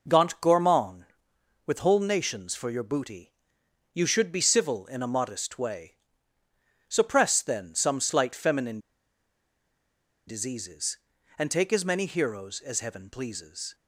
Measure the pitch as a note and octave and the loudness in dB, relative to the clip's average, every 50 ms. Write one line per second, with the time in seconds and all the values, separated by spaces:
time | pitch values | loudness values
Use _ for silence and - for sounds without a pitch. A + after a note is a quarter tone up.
0 | _ C#3+ D#3+ D#3+ E3+ F3 - _ - E3 E3+ F3 F3 F3+ F3 C#3+ G#2+ F#2+ F#2 F2+ | _ 6 6 6 6 4 -2 _ 4 4 4 6 6 6 4 4 4 0 -10 -18
1 | E2+ _ _ _ _ _ _ _ _ _ _ _ _ - C#3+ - - F3+ G3+ G#3 | -20 _ _ _ _ _ _ _ _ _ _ _ _ -6 -6 0 4 4 4 4
2 | G3+ G3 G#3 F#3 - - - G#2 F#2 F2+ - - - A#2+ A#2 A#2+ A#2 G2+ C#3+ D3 | 2 0 -2 -2 -2 -4 -8 -8 -8 -10 -10 -6 -6 -6 -4 -4 -4 -4 -4 -4
3 | B2+ - G#2+ F2 E2+ _ _ _ _ _ _ _ _ _ _ _ _ _ _ E3+ | -4 -8 -12 -16 -18 _ _ _ _ _ _ _ _ _ _ _ _ _ _ 0
4 | F3 - - A3+ A3 F3 E3 F#3 - - - A#3 F3+ D3+ B2 G2+ F#2 - C3 B2 | 0 2 2 2 2 0 0 0 2 4 4 4 2 2 -4 -4 -6 -10 -8 -6
5 | B2+ A#2+ B2 B2+ B2+ - G2+ - - - - - B2+ A2+ G#2 F2 D#2+ - _ _ | -4 -2 0 0 0 -2 -4 -8 -8 -10 -6 -6 -4 -4 -4 -8 -12 -18 _ _
6 | _ _ _ _ _ _ _ _ _ _ _ _ _ _ _ _ _ _ - - | _ _ _ _ _ _ _ _ _ _ _ _ _ _ _ _ _ _ 2 2
7 | A3 - - C#4 A#3 - - - - - B2 G#2 F#2 E2+ D#2+ - - D3 C#3 C3 | 2 4 4 4 4 6 2 0 0 0 -4 -4 -6 -6 -4 0 0 2 2 0
8 | - - - D3 C3 B2+ - - - E3 D3 C#3 B2 A#2 A2 G#2+ - _ _ _ | -2 2 2 2 2 2 -2 0 0 2 2 2 -2 -4 -8 -10 -12 _ _ _
9 | _ _ _ _ _ _ _ _ _ _ _ _ _ _ _ _ _ _ _ _ | _ _ _ _ _ _ _ _ _ _ _ _ _ _ _ _ _ _ _ _
10 | _ _ _ _ _ - A2+ A2 A2 C3 B2+ A2+ F#2+ F#2 E2 D2+ - - - _ | _ _ _ _ _ -12 -8 -8 -6 -6 -6 -8 -10 -12 -10 -6 -6 -6 -6 _
11 | _ _ _ _ _ _ _ - D3+ D3 - E3 F#3+ F#3 G#3+ G#3 F3+ F#3 F3+ F#3 | _ _ _ _ _ _ _ -4 -4 0 2 0 2 2 2 0 2 0 -2 -2
12 | G3 D#3 - F3 D3+ A#2+ G#2+ G2+ G2 G2 - - - C#3 A#2 - A2+ A#2 - F#2+ | -2 -2 0 0 0 0 -2 -6 -10 -10 -12 -12 -10 -6 -6 -4 -4 -4 -10 -10
13 | F#2+ G2+ - B2 C3 A#2+ G2+ E2+ E2+ D#2 D#2 - - - - _ _ | -16 -14 -10 -8 -8 -8 -8 -12 -14 -14 -14 -12 -12 -12 -12 _ _